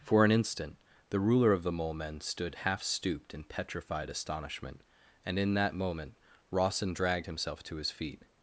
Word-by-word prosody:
For 110 -6 +8
an 105 - +7
instant 110 0 +2 0.3
the 100 - +1
ruler 115 +2 +7
of 95 -4 +3
the 90 - 0
mole 80 -1 -2
men 75 -1 -7
stood 85 -1 -3
half 95 0 0
stooped - - -1
in 75 +2 -10
petrified 75 - -5
astonishment, - - -6 0.4
and 90 - -2
in 100 0 +3
that 100 -2 +3
moment 85 -6 -4 0.3
Rawson 95 0 +2
dragged 90 -1 +1
himself 80 -1 -4
to - - -8
his 75 -1 -1
feet. - - -8
90 Hz, 180 wpm, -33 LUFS, 80-100 Hz, 0.4 s, For